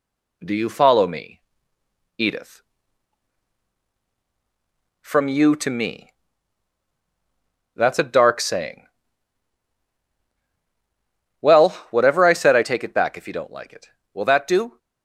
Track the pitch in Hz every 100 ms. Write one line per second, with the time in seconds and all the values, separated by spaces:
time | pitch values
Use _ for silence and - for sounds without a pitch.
0 | _ _ _ _ 87 104 110 - 139 120
1 | 92 78 50 _ _ _ _ _ _ _
2 | _ - 110 - - _ _ _ _ _
3 | _ _ _ _ _ _ _ _ _ _
4 | _ _ _ _ _ _ _ _ _ _
5 | - 151 139 139 151 147 139 120 107 -
6 | _ _ _ _ _ _ _ _ _ _
7 | _ _ _ _ _ _ _ - 120 -
8 | 139 127 120 117 - 98 73 - _ _
9 | _ _ _ _ _ _ _ _ _ _
10 | _ _ _ _ _ _ _ _ _ _
11 | _ _ _ _ 135 156 180 - - 117
12 | 127 156 175 165 156 123 113 123 110 104
13 | 82 - - 87 76 67 - - _ _
14 | _ 98 107 143 - 180 233 _ _ _